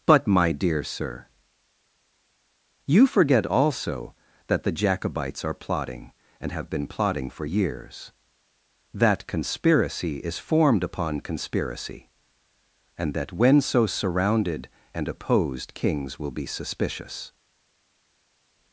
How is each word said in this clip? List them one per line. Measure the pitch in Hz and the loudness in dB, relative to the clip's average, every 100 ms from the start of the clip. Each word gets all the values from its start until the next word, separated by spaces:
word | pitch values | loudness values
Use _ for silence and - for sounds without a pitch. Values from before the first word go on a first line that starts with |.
"But, | - 147 123 | 6 6 6
my | 95 85 | 4 4
dear | 71 92 78 | 2 0 0
sir," | 71 - 71 62 - _ _ _ _ _ _ _ _ _ _ _ _ _ _ _ | -2 -6 -6 -8 -18 _ _ _ _ _ _ _ _ _ _ _ _ _ _ _
"You | - 165 254 | 2 4 6
forget | 214 143 123 85 | 4 4 4 4
also, | 101 151 135 - 67 57 _ _ _ | 2 2 0 -6 -6 -8 _ _ _
that | - 90 | -2 0
the | - | 0
Jacobites | 80 98 92 95 76 69 - | 0 0 2 -2 -4 -6 -4
are | 80 | -6
plotting, | 78 - 85 65 60 - _ _ _ | -6 -4 -4 -4 -10 -14 _ _ _
and | 73 | -8
have | 82 73 | -6 -4
been | 78 73 | -4 -4
plotting | - 104 71 65 | -2 -2 -2 -6
for | - | -8
years; | 76 98 87 62 55 - - _ _ _ _ _ _ _ _ | -4 0 -2 -4 -14 -18 -20 _ _ _ _ _ _ _ _
that | 101 113 98 | 2 2 2
conspiracy | - 87 - - 160 156 76 - 85 71 | 0 -4 -4 0 2 4 2 -2 -4 -4
is | 85 - | -6 -8
formed | - 160 151 107 | 0 2 4 4
upon | 87 - 80 76 | 0 -4 -2 -4
conspiracy, | - 80 - 98 69 62 - 53 _ _ _ _ _ _ _ _ _ - | -4 -8 -4 -4 -4 -6 -10 -14 _ _ _ _ _ _ _ _ _ -4
and | 80 | -4
that | 73 71 | -2 -6
when | 87 123 143 | 2 6 6
so | - 127 110 | 4 2 2
surrounded | - 98 87 98 113 90 76 - _ _ | 0 -2 0 2 2 0 -4 -10 _ _
and | 85 76 | -6 -6
opposed, | - - 120 78 65 - | -6 0 2 2 -4 -10
kings | - 104 73 69 - | -4 -2 -2 -6 -6
will | 73 | -6
be | 65 | -6
suspicious." | 67 - 78 - 87 - - - - _ _ _ _ _ _ _ _ _ _ _ _ _ _ | -8 -8 -10 -4 -4 -4 -12 -14 -16 _ _ _ _ _ _ _ _ _ _ _ _ _ _